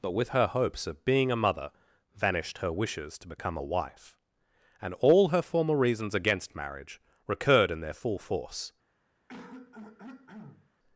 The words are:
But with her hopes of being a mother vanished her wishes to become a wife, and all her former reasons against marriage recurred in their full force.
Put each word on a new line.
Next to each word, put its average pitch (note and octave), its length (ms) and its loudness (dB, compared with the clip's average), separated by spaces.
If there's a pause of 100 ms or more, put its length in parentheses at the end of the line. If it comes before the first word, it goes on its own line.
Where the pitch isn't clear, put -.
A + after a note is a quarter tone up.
But F#2+ 100 -4
with A2 180 0
her B2 180 2
hopes - 400 -2
of E2 180 -12
being C3 260 4
a A#2+ 40 2
mother F#2+ 360 0 (440)
vanished F#2 440 -2
her F2+ 120 -2
wishes E2 480 -4
to - 80 -16
become E2+ 300 -6
a D2 80 -6
wife, D#2 540 -6 (640)
and F2+ 140 -8
all E3 360 6
her E3 140 2
former D#3 340 0
reasons A2+ 380 2
against G2 420 0
marriage C#2+ 440 -10 (260)
recurred A#2 440 4
in D#2+ 100 -4
their D#2 140 -6
full G#2 240 -6
force. - 540 -6 (2250)